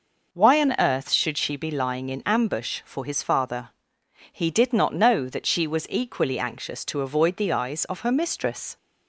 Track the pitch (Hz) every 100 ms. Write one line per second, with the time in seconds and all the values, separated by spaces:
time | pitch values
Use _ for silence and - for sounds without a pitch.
0 | _ _ _ 170 220 302 285 - 170 131
1 | - - 165 147 - 143 160 147 127 127
2 | 131 135 - 226 220 113 113 - - -
3 | 127 143 - 147 127 123 123 _ _ _
4 | _ _ - - 165 185 254 214 151 165
5 | 233 190 127 131 - - 156 156 - 220
6 | 247 - 143 120 120 143 - - - 143
7 | 135 151 165 180 202 120 123 156 - 185
8 | 240 262 339 - 247 - - - _ _